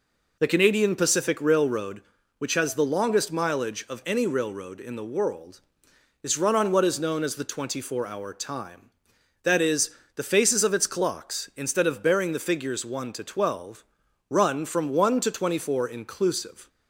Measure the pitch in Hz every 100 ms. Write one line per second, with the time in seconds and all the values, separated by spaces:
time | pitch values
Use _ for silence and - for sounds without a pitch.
0 | _ _ _ _ 151 165 196 214 208 175
1 | 170 175 165 147 147 156 143 113 98 101
2 | _ _ _ _ 143 170 156 - 143 160
3 | 233 214 - 160 165 147 117 110 - 127
4 | 165 220 220 131 110 98 92 98 120 117
5 | 107 147 196 87 82 - _ _ _ _
6 | _ _ 135 139 196 220 208 190 185 143
7 | 160 156 156 139 143 - 135 135 - 127
8 | 107 104 101 92 - 139 92 87 _ _
9 | _ _ _ _ 170 180 160 151 - -
10 | _ - - 196 226 240 208 190 - 175
11 | 175 90 - - - - 139 180 170 123
12 | 151 190 180 156 - 165 135 117 117 131
13 | 123 110 - 190 190 98 92 117 _ _
14 | _ _ _ 151 185 135 156 170 151 139
15 | 208 247 226 - 180 170 - 131 123 120
16 | 113 - 190 - - - - _